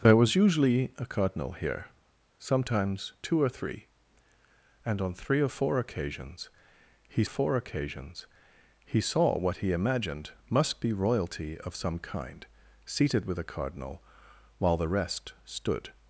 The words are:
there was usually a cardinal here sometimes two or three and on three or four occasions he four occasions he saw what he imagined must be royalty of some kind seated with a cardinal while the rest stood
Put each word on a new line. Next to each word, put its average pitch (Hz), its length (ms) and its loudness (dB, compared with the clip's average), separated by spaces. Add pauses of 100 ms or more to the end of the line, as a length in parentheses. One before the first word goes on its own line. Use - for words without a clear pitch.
there 110 140 10
was 117 200 6
usually 147 600 4
a 127 80 -6
cardinal 90 460 -2
here 67 380 -6 (500)
sometimes 104 800 -2
two - 180 0
or 139 100 4
three - 360 -8 (960)
and 107 160 -2
on 92 140 0
three 135 280 0
or 139 80 2
four 139 300 0
occasions 73 680 -6 (580)
he - 200 0
four 143 300 -2
occasions 73 680 -6 (580)
he - 180 0
saw 151 380 2
what 90 200 0
he 92 160 0
imagined 92 580 -2 (180)
must 139 300 0
be 117 140 0
royalty 95 640 -2
of - 180 -10
some 85 220 -4
kind - 480 -8 (400)
seated - 400 0
with 92 120 -2
a 82 60 -4
cardinal 69 580 -8 (560)
while 85 200 4
the 82 100 0
rest 92 460 -2 (100)
stood - 480 -6 (180)